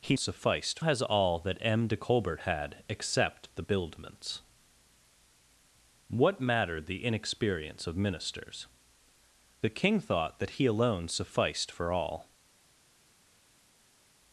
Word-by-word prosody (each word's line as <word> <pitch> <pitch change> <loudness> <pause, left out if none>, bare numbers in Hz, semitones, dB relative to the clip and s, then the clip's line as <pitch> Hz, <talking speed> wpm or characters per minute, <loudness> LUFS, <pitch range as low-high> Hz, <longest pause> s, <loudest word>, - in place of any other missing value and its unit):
He - - +3
sufficed - - 0
has 155 -5 +3
all 95 -7 +4
that 95 0 -3
M. 115 0 +3
de 110 - 0
Colbert 120 -1 +1
had, 75 -1 -3
except - - 0
the - - -7
buildments." 95 -6 -4 1.6
What 140 - +4
mattered 110 -11 +1
the 95 +2 -5
inexperience 100 -7 -2
of 85 - -6
ministers? 100 -1 -3 0.9
The 110 - +1
king 190 - +3
thought 80 - -1
that 100 - -3
he 140 - +1
alone 110 -7 +2
sufficed - - 0
for 85 0 -3
all. 90 - -2
105 Hz, 115 wpm, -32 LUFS, 90-120 Hz, 1.6 s, all